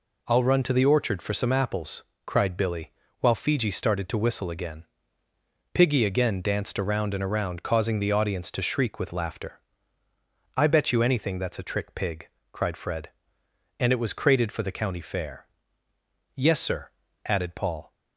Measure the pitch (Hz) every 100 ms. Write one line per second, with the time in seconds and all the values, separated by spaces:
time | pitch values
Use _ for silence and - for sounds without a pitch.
0 | _ _ - 120 123 135 127 127 135 147
1 | - 95 - 104 120 131 131 92 82 -
2 | _ _ - 123 101 90 95 85 80 _
3 | _ _ 123 113 - 147 110 - 117 98
4 | 95 107 117 - 90 85 85 80 - _
5 | _ _ _ _ _ _ _ - 175 143
6 | 104 98 120 95 95 101 101 - 98 104
7 | 107 95 95 107 98 87 - 117 110 107
8 | 101 101 107 92 87 - - - 123 -
9 | 92 90 85 - 95 - _ _ _ _
10 | _ _ _ _ _ - 147 151 - 117
11 | 120 123 104 92 90 - - 107 - -
12 | 90 80 - _ _ - 90 87 - 80
13 | 78 _ _ _ _ _ _ - 123 123
14 | 117 - 147 131 110 - 95 - 104 90
15 | - 92 76 65 _ _ _ _ _ _
16 | _ _ _ - 135 156 - 78 - _
17 | _ _ - 101 87 - 95 80 - _
18 | _